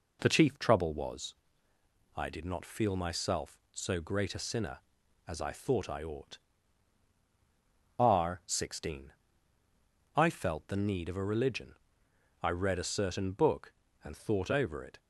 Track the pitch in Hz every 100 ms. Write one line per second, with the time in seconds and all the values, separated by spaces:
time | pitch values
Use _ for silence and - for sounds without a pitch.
0 | _ _ 120 - 151 - - 107 85 76
1 | 65 64 - - _ _ _ _ _ _
2 | _ - 71 - 90 90 - - 107 92
3 | 85 85 - 87 71 - _ - - 87
4 | 78 101 98 - - 120 87 65 _ _
5 | _ _ - 80 73 - - 120 85 73
6 | 80 71 - - _ _ _ _ _ _
7 | _ _ _ _ _ _ _ _ _ -
8 | 123 95 85 90 - - - - 90 71
9 | 67 - _ _ _ _ _ _ _ _
10 | _ - 165 - 92 78 - 98 104 95
11 | 82 90 98 110 131 104 64 - _ _
12 | _ _ _ _ 85 87 95 90 85 -
13 | 95 104 95 95 156 - - _ _ _
14 | - 76 - 101 90 135 113 73 65 -